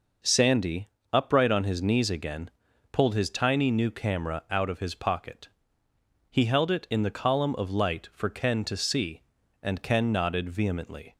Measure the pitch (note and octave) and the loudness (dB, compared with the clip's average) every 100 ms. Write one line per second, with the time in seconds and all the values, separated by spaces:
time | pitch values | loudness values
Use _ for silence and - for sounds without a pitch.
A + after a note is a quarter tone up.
0 | _ _ - - B2 B2+ F2+ E2+ G#2 _ | _ _ 0 4 4 4 0 -4 -8 _
1 | _ B2 - C#3+ B2 G#2 G2 F2+ F#2+ A#2+ | _ 0 4 4 4 2 2 0 2 2
2 | G#2+ E2+ D#2 D#2 F2 _ _ _ _ - | 0 -4 -6 -8 -10 _ _ _ _ 0
3 | C3+ G#2+ F#2+ - B2+ C#3 C#3 A2+ A2+ - | 2 2 -2 0 0 2 2 2 0 -2
4 | A2 F#2 E2 D#2+ _ G2 F#2+ F2+ F#2 - | -2 -2 -2 -6 _ -2 -2 -4 -6 -4
5 | - F2 - - - _ _ _ _ _ | -2 -2 -8 -20 -20 _ _ _ _ _
6 | _ _ _ - A#2 C#3 E3 F3+ - A2 | _ _ _ 0 2 2 0 -2 -2 -2
7 | G#2 - B2+ C3+ C#3+ C3 F#2+ G2+ G2 E2 | -2 0 0 0 0 -2 -4 0 0 -2
8 | - _ G#2 - B2+ A2+ G#2 G2 - C#3 | -10 _ -6 -2 -2 0 -4 -4 -2 -2
9 | F2 D#2+ _ _ _ _ G2 F#2+ - A2+ | -4 -8 _ _ _ _ -4 -4 0 2
10 | A#2 G#2 F2 F2+ F2 F2+ G#2 F2 D#2+ D#2 | 2 0 0 -2 -4 -2 -2 -2 -6 -14
11 | D2 | -16